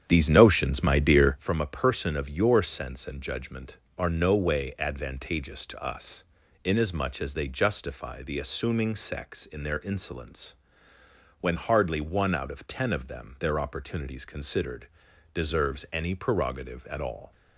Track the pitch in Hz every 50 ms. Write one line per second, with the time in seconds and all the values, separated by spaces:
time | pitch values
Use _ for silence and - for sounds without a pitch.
0 | _ - 85 85 78 78 76 92 113 107 92 - - 67 71 - - 71 69 73
1 | 71 80 73 71 69 67 65 - - - 85 80 76 76 - - - 127 123 -
2 | - 85 76 71 69 69 73 78 104 120 123 110 90 - - - 67 64 64 -
3 | - - - 67 - - 65 65 65 - 67 65 67 - - _ _ _ _ -
4 | 87 87 82 82 85 92 101 104 90 85 76 71 67 65 - - 76 73 69 67
5 | 71 67 65 65 - - 85 76 65 69 69 - - - - - - 67 - -
6 | - - - - - _ _ _ _ _ _ _ _ 90 98 113 113 92 85 76
7 | 67 67 - - - 65 71 76 73 67 65 - 98 104 - - - 71 - -
8 | - 64 - - 65 71 71 69 67 - - - - 117 117 113 110 110 110 107
9 | - - - - - _ - - - - - 76 73 73 76 76 - 98 98 92
10 | - - 62 64 60 57 - - - - - _ _ _ _ _ _ _ - -
11 | - - - - _ _ _ _ - 90 85 80 - - 117 110 101 85 80 76
12 | 76 78 90 101 98 95 87 69 67 69 69 - - - - - 131 120 87 67
13 | 62 69 67 60 57 53 62 - - 78 76 76 71 67 - 71 67 - - 82
14 | 69 65 65 64 - - - 73 69 - - 95 - 67 60 58 - _ _ -
15 | - - - - _ _ _ 85 82 76 80 80 73 69 67 - - - - 80
16 | 80 85 92 - - - 113 90 69 64 64 65 65 62 62 64 - - 76 71
17 | 71 64 57 - - - _ _ _ _ _